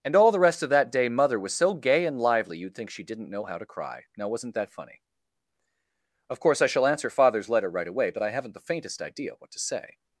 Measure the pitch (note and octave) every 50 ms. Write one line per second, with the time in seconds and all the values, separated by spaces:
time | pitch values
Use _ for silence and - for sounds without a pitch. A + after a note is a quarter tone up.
0 | _ C#3 D3+ G3 G#3+ A3+ G#3 F#3 F3+ E3+ E3 - D#3+ C3 C#3+ C#3+ C3 A#2+ B2 C3
1 | B2 A#2+ A#2 B2+ C#3+ C#3 B2 G#2 F#2+ G2 - - E3+ F#3+ G3+ D3+ B2 C3 C3+ E3+
2 | F3 D#3+ C#3 B2 A#2 A#2+ A#2 A2+ G#2 - E2+ E2 F2+ F#2+ F#2+ - A2+ G2+ - -
3 | F2+ - A2 A2 A2 C#2+ G2+ G2+ G#2+ F#2+ F2 F2 G#2+ - - F2+ D2+ C2 A#1+ B1
4 | - _ _ - G#2 G#2 A2+ A#2 - A#2+ G#2+ A2+ G#2 - _ - D2 - - _
5 | _ _ _ _ _ _ _ _ _ _ _ _ _ _ _ _ _ _ _ _
6 | _ _ _ _ _ _ B2+ - - E3 C#3+ - D3 B2+ - C#3 B2+ C#3 D3+ D3
7 | - B2 - - C3 B2+ A2 G#2+ F#2+ G#2 A#2 A2 G2 F#2 E2+ F2+ E2+ E2+ F#2 B2+
8 | A#2+ F#2 E2+ - G#2 G#2 A2 C3+ C3 A2+ G2+ - _ - E3+ E3 - - - -
9 | - D#2 _ - C#3 - - _ - _ - - - - C3+ A2 - - _ _
10 | _ _ _ _